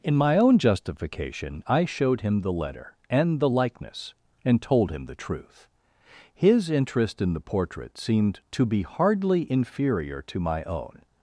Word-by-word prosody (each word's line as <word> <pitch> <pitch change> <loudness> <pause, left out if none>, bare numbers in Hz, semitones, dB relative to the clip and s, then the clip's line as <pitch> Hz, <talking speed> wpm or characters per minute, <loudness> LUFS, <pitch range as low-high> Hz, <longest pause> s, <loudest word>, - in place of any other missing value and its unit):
In 155 -6 +1
my 145 +4 +4
own 245 +3 +8
justification, 80 - -3
I 165 +3 +3
showed 130 -7 0
him 105 -1 0
the 95 -1 -3
letter 75 -6 -8
and 150 +3 +2
the 145 - +4
likeness, 125 -1 -3 0.3
and 120 -2 +4
told 115 - +2
him 70 -4 -9
the - - -13
truth. - - -10 0.7
His 205 0 +4
interest 125 -9 0
in 90 -3 +1
the 80 - -6
portrait - - -5
seemed 105 -4 0
to 130 - +2
be 110 -3 0
hardly 185 - +1
inferior 125 - -1
to 80 - -8
my 80 -2 -3
own. - - -9
120 Hz, 160 wpm, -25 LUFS, 90-150 Hz, 0.7 s, own